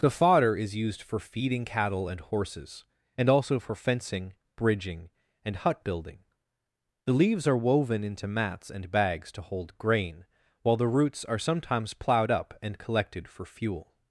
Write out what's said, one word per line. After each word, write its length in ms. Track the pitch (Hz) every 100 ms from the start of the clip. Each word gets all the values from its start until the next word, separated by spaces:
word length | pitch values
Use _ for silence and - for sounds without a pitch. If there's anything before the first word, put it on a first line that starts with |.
The 80 | 143
fodder 460 | - 170 175 117
is 200 | 101 107
used 280 | 104 110 101
for 160 | - 107
feeding 440 | - 113 131 123
cattle 460 | 120 110 104 95 90
and 100 | 92
horses, 680 | - 107 98 82 69 - _ _ _ -
and 100 | 123
also 300 | 139 - 131
for 160 | -
fencing, 580 | 107 - 123 - 98 92 - _
bridging, 560 | - 113 104 92 82 85 _ _ _
and 120 | 110 95
hut 260 | 175 160
building. 380 | - 85 80 78 _ _ _ _ _ _ _ _
The 80 | -
leaves 320 | 131 196 214
are 100 | 151
woven 480 | 127 117 143 131 110
into 240 | 104 101 101
mats 440 | 107 104 87 -
and 180 | 98 90
bags 420 | 104 98 82 -
to 100 | -
hold 340 | 87 95 85 _
grain, 480 | 110 113 90 80 - _ _ _
while 120 | 117
the 120 | 117 120
roots 360 | 127 147 -
are 120 | - 113
sometimes 560 | - 170 - 120 110
plowed 380 | - - 117 110
up 260 | 104 - -
and 160 | 107 98
collected 500 | - 113 101 107 -
for 160 | -
fuel. 480 | 92 - 113 82 - _ _